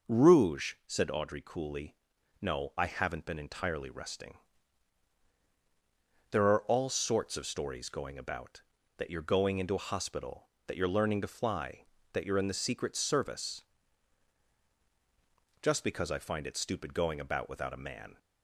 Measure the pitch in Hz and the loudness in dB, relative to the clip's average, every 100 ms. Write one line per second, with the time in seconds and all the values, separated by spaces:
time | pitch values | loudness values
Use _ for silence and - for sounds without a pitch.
0 | - 113 151 175 95 69 - - _ - | 2 8 10 10 8 2 -6 -8 _ -2
1 | 82 73 73 73 - 90 76 71 76 _ | 0 0 -4 -8 -10 -8 -6 -6 -8 _
2 | _ _ _ _ 98 71 71 - 87 - | _ _ _ _ -2 -2 -2 -2 -2 0
3 | 90 82 82 80 73 - 92 78 67 64 | -2 -2 -6 -8 -8 -4 -4 -4 -6 -10
4 | - - - - _ _ _ _ _ _ | -12 -12 -14 -20 _ _ _ _ _ _
5 | _ _ _ _ _ _ _ _ _ _ | _ _ _ _ _ _ _ _ _ _
6 | _ _ _ 110 101 104 - 120 131 - | _ _ _ 4 6 4 4 2 2 -2
7 | - 110 - - 67 - 71 64 - 76 | 0 0 0 -8 -6 -4 -4 -6 -8 -8
8 | 69 67 67 65 64 - _ _ _ - | -8 -8 -8 -8 -10 -20 _ _ _ -10
9 | - 85 78 95 98 95 90 92 - 95 | -6 -6 2 4 4 2 0 -2 -2 -4
10 | - 73 64 - _ _ - - 90 101 | -4 -6 -8 -12 _ _ -10 -2 2 2
11 | 107 104 98 - 117 92 65 - - _ | 2 2 -4 -2 -2 -2 -6 -10 -20 _
12 | _ 104 98 98 98 95 - 120 120 - | _ -4 0 0 0 -2 -2 -2 -4 -2
13 | - 147 - - - - _ _ _ _ | 0 0 0 -6 -8 -10 _ _ _ _
14 | _ _ _ _ _ _ _ _ _ _ | _ _ _ _ _ _ _ _ _ _
15 | _ _ _ _ _ _ 147 151 110 - | _ _ _ _ _ _ 0 0 -2 -2
16 | 85 73 - 80 67 - - 92 76 71 | -4 -4 -4 -4 -4 -8 -6 -6 -4 0
17 | 85 78 73 73 64 67 65 65 69 58 | 0 -2 -4 -4 -4 -6 -6 -6 -12 -12
18 | 50 50 _ _ | -16 -20 _ _